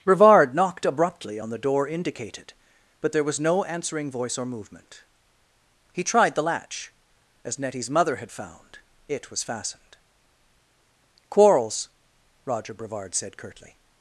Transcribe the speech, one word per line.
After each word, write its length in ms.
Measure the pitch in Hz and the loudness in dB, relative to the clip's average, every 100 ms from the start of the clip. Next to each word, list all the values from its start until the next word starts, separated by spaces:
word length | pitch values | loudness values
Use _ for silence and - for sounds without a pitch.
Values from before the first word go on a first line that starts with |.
Brevard 520 | - 185 214 208 143 | 4 8 10 10 6
knocked 300 | 143 185 - | 2 -2 -2
abruptly 540 | 143 131 170 - - 107 | -4 0 -2 -2 -12 -10
on 120 | 110 | -8
the 80 | 113 | -4
door 300 | 135 139 139 | -2 0 -2
indicated 640 | 165 170 - 104 - - _ _ _ _ _ | -4 -6 -8 -14 -14 -20 _ _ _ _ _
but 120 | 156 | -2
there 120 | 156 | 0
was 160 | 147 139 | -2 -2
no 240 | 156 185 | 0 0
answering 480 | 185 170 - 156 147 | -2 -8 -8 -8 -6
voice 260 | 123 123 131 | -6 -6 -6
or 80 | 123 | -8
movement. 580 | 120 98 85 _ - _ _ _ _ _ _ _ _ _ | -10 -14 -20 _ -20 _ _ _ _ _ _ _ _ _
He 100 | - | -8
tried 320 | 175 233 190 143 | 0 2 4 2
the 80 | |
latch: 480 | 156 147 - - - _ _ _ _ _ | -2 -4 -8 -16 -16 _ _ _ _ _
as 140 | - 120 | -12 -8
Nettie's 320 | 135 127 113 | -8 -8 -2
mother 260 | 151 165 127 | 0 0 -2
had 160 | 113 | -10
found, 480 | - 98 - _ - _ _ - | -14 -16 -18 _ -20 _ _ -10
it 220 | 139 - | -10 -8
was 120 | 107 | -10
fastened. 540 | - 113 - - _ - _ _ _ _ _ _ _ _ _ _ _ _ _ | -8 -8 -10 -12 _ -20 _ _ _ _ _ _ _ _ _ _ _ _ _
"Quarles," 600 | - 208 156 110 - - _ _ _ _ _ | 6 8 6 2 -6 -10 _ _ _ _ _
Roger 280 | - 113 104 | -6 -6 -6
Brevard 420 | 107 110 107 95 | -14 -12 -10 -8
said 220 | - 101 - | -8 -10 -14
curtly. 400 | 101 - - _ _ _ | -18 -18 -20 _ _ _